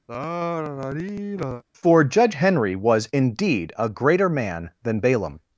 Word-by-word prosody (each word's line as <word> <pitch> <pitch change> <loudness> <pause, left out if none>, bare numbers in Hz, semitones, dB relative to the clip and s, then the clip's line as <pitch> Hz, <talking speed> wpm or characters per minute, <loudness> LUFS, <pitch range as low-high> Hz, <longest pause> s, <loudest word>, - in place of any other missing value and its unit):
For 165 -3 +6
Judge 220 - +3
Henry 165 - +2
was 110 +2 +2
indeed 130 - 0
a 115 - -1
greater 150 - +2
man 95 - -4
than 110 -2 -2
Balaam. 100 - 0
125 Hz, 110 wpm, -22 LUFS, 105-165 Hz, -, For